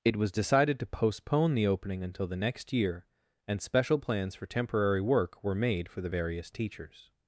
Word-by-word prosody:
It 115 -1 +4
was 105 -1 0
decided 135 +7 +4
to - - -4
postpone 130 - +1
the 110 -5 +3
opening 95 -1 -1
until 90 +1 -5
the 90 - -6
next 115 +8 -3
year 95 -8 0 0.4
and 100 -2 -2
special 130 +8 +3
plans 100 -8 -3
for 95 - -11
temporary 105 -2 +1
work 100 -5 +1
were 100 -1 0
made 100 -4 0
for 95 - -8
the 90 - -4
various 85 -1 -4
teachers. 110 -3 -9
100 Hz, 190 wpm, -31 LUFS, 95-120 Hz, 0.4 s, It